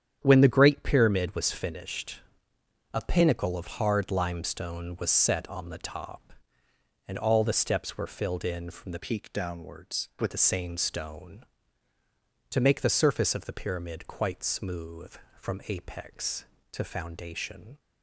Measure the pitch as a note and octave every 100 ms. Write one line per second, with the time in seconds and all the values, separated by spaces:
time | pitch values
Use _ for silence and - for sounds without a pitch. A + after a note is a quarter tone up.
0 | _ _ C3+ C3+ C3 C3+ C#3+ C#3+ - C#3
1 | A2+ G2 F2 E2+ - - F2+ E2+ - -
2 | - - - _ _ _ _ _ _ A2+
3 | - F3 E3 B2 F#2+ F2+ - - G#2+ G#2
4 | F#2+ F#2+ F2 F2 F2 - F2 E2+ F2 F2
5 | F2 - - E2+ - F2+ F2 E2+ - E2
6 | D#2+ - _ - _ _ _ _ _ _
7 | - G2 A2 A2 A2 - - F#2+ - -
8 | G2 - G2 F2 F2+ F2 E2+ - G2 E2+
9 | - G#2+ - - F2+ F2 E2 D#2+ E2+ -
10 | - - A2+ - - F#2 F2 E2+ - E2
11 | D#2 D#2 F2 F2 - _ _ _ _ _
12 | _ _ _ _ _ B2+ B2+ C#3+ A#2 -
13 | D3+ - G#2+ G2 - - G2+ F2+ E2+ E2
14 | - - G2+ - - - F#2+ F2 E2 E2
15 | E2 - - - - F#2+ - F#2+ - -
16 | - - - - - _ _ - - F#2
17 | E2+ E2 E2+ E2 - F2+ G2 D3 _ _